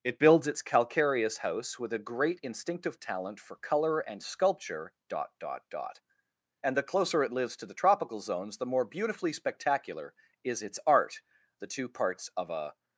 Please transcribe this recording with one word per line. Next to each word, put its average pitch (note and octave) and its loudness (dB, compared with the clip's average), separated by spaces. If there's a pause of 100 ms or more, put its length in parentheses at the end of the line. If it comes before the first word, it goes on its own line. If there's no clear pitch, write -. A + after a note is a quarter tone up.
It B2 -2
builds D#3 8
its - -4
calcareous B2+ 2
house G2+ -4
with A#2 -4
a A2+ -4
great C3 -2
instinctive E3+ -6
talent G2 -6
for - -16
color D#3 0
and G#2 -8
sculpture F#2 -2 (140)
dot - -6
dot C2+ -8
dot - -8 (640)
and C3 0
the C#3 2
closer F3 0
it A#2 0
lives B2 -2
to G#2+ -12
the G2 -18
tropical F3+ 2
zones, G2+ -6
the B2+ -6
more B2+ 2
beautifully F3+ -4
spectacular A2 -4 (300)
is A#2+ -2
its G#2 -10
art. C3 4 (400)
The G2+ -10
two B2+ -6
parts - -2
of F2+ -4
a D#2 -6 (220)